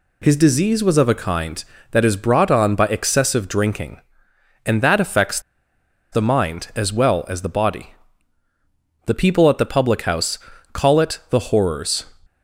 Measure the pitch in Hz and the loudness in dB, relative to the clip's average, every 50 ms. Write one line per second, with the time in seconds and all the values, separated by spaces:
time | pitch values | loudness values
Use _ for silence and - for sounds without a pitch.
0 | _ _ _ _ - 151 147 147 160 151 123 135 185 214 226 214 214 190 160 151 | _ _ _ _ 2 2 4 6 4 4 4 2 0 0 0 0 0 2 2 4
1 | 131 120 113 - - 101 87 82 80 80 76 - - - - - - _ - 117 | 2 2 0 -2 -2 -4 -4 -4 -4 -6 -10 -12 -14 -16 -20 -20 -20 _ 0 2
2 | 113 113 101 98 110 117 120 147 190 196 147 117 107 104 104 101 104 - 110 - | 2 2 0 0 0 0 2 2 2 2 2 2 2 2 2 0 0 0 0 -4
3 | - - - 139 131 - - 123 95 92 - 101 104 107 104 - 80 64 52 - | -4 -2 0 0 0 0 -2 -4 -4 -2 -2 -2 -2 -2 -2 -6 -12 -14 -14 -20
4 | _ _ _ _ _ _ _ _ _ _ _ _ _ - 110 110 117 147 190 214 | _ _ _ _ _ _ _ _ _ _ _ _ _ -2 0 2 2 2 2 2
5 | 185 - - 104 98 - - - - _ _ _ _ _ _ _ _ _ _ _ | 0 0 0 0 0 0 -4 -10 -10 _ _ _ _ _ _ _ _ _ _ _
6 | _ _ - 117 107 117 131 139 104 80 82 87 - - - 107 107 95 104 110 | _ _ -4 -2 0 2 0 0 0 -2 -6 -10 -14 -10 -6 -6 -4 -4 -2 0
7 | 127 131 98 85 - - 92 87 95 90 - 104 107 104 73 - - - - _ | 0 2 0 0 -4 -6 -10 -8 -8 -6 -2 -2 -2 -2 -2 -6 -16 -18 -20 _
8 | _ _ _ _ _ _ _ _ _ _ _ _ _ _ _ _ _ _ _ _ | _ _ _ _ _ _ _ _ _ _ _ _ _ _ _ _ _ _ _ _
9 | _ - 113 - - 185 180 175 165 151 135 - 117 - - 143 127 120 110 - | _ -4 -2 0 0 0 4 4 4 4 4 2 -2 -2 0 0 2 2 0 0
10 | - 98 85 82 - - - - - - - - _ _ _ - - 139 147 156 | -2 -4 -4 -4 -4 -6 -8 -12 -14 -20 -20 -20 _ _ _ 0 2 2 4 2
11 | 160 - - - _ _ - 123 - - - 107 98 87 78 71 - - - - | 0 -2 -6 -14 _ _ -2 -2 0 0 0 0 0 0 -4 -6 -6 -6 -6 -6
12 | - - - _ _ _ _ _ | -8 -14 -20 _ _ _ _ _